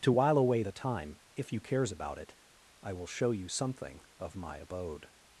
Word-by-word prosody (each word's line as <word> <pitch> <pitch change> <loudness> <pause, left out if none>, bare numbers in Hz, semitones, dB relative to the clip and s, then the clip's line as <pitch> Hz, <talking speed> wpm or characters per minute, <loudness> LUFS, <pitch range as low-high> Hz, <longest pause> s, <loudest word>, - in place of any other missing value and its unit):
To 130 - +7
while 140 +4 +8
away 125 -3 +6
the 100 -3 -2
time, 115 - -4 0.2
if - - -5
you 110 - -1
cares 130 -1 +2
about - - -6
it, - - -13 0.5
I 100 - -6
will 90 -1 -7
show 120 +7 +2
you 95 -6 -2
something 130 +3 -3 0.2
of - - -8
my 80 -5 -8
abode. 90 -5 -8
115 Hz, 200 wpm, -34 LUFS, 90-130 Hz, 0.5 s, while